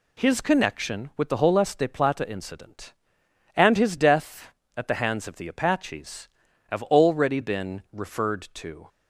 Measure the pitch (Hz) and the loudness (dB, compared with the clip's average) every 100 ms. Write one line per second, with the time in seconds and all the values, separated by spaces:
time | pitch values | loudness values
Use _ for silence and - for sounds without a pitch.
0 | _ - 262 254 - 294 104 - - 104 | _ -2 0 0 2 2 2 -2 -8 -8
1 | 135 - 147 120 156 190 196 - 127 - | -8 -6 -4 2 4 4 0 -2 -6 0
2 | 139 143 - 101 - 80 - - - _ | 0 0 -6 -8 -12 -16 -18 -20 -20 _
3 | _ _ _ _ _ - 196 202 226 160 | _ _ _ _ _ 4 4 6 0 4
4 | 147 151 - - - _ _ - - 117 | 4 4 0 -20 -20 _ _ -12 -6 -4
5 | 117 110 98 85 85 - 165 185 - 78 | -2 -4 -8 -12 -14 -4 -2 -2 -6 -14
6 | 71 - - _ _ _ _ 107 117 147 | -14 -18 -20 _ _ _ _ -8 4 6
7 | 165 156 139 135 117 98 95 95 - 104 | 6 4 0 -2 -4 -4 -4 -8 -12 -12
8 | 98 - 107 104 - - 85 78 82 _ | -10 -4 -4 -4 -10 -14 -14 -14 -20 _